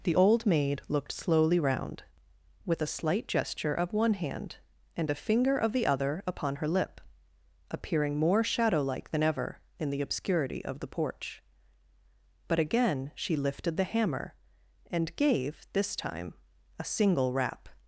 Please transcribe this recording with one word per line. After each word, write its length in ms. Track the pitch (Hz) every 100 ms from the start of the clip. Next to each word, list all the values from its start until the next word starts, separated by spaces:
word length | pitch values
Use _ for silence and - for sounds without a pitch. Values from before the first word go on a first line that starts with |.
The 120 | -
Old 320 | 160 190 233
Maid 360 | 214 160 139 143 -
looked 240 | 147 -
slowly 480 | - - 160 160 175
round, 440 | 147 131 - - - - _ _ _ _
with 160 | 190 165
a 60 | 151
slight 400 | - 156 185 -
gesture 460 | 151 - - 156
of 180 | - 180
one 220 | 214 226
hand, 420 | 196 156 - - - - _ _
and 160 | - 151
a 140 | 147
finger 320 | - 226 254 277
of 160 | 220
the 120 | 247
other 380 | 214 139 139 165
upon 320 | - - 143 139
her 120 | 156
lip, 320 | 185 - - - - _ _ _ _ _
appearing 460 | - - 156 147
more 260 | 147 160 208
shadow 400 | 226 - 226 165
like 300 | 135 131 -
than 120 | 151
ever, 360 | 156 151 123 - _ -
in 120 | 147
the 120 | 139
obscurity 600 | 139 - - 175 135 -
of 160 | - 139
the 80 | 135
porch. 560 | - 151 - - - _ _ _ _ _ _ _ _ _ _ _
But 120 | 170
again 520 | 156 233 240 135 139
she 220 | - -
lifted 400 | 147 139 - 170
the 80 | 160
hammer, 520 | 185 226 208 135 - - _ _ _ _ -
and 240 | 170 165 -
gave, 500 | 294 175 131 - -
this 240 | 196 202 -
time, 360 | - 82 87 - _ _ _ -
a 60 |
single 480 | - - 202 165 127
rap. 340 | 131 123 - - -